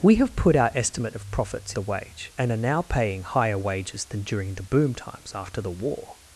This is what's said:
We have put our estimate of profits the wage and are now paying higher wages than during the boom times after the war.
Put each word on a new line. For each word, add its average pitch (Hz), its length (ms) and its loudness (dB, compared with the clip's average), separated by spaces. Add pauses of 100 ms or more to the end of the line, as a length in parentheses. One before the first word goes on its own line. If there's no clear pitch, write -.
We 214 120 10
have 254 200 2
put 165 200 6
our 120 180 4
estimate 120 420 -2
of 101 160 -10
profits - 460 -4
the 101 120 -2
wage - 520 -6
and 123 160 0
are 113 60 0
now 131 240 0
paying 107 400 0
higher 107 380 0
wages 98 460 -4
than 104 180 -6
during 98 320 -4
the 95 80 -10
boom 131 320 2
times - 400 -14
after 98 260 -8
the 101 80 -6
war. 95 480 -8 (180)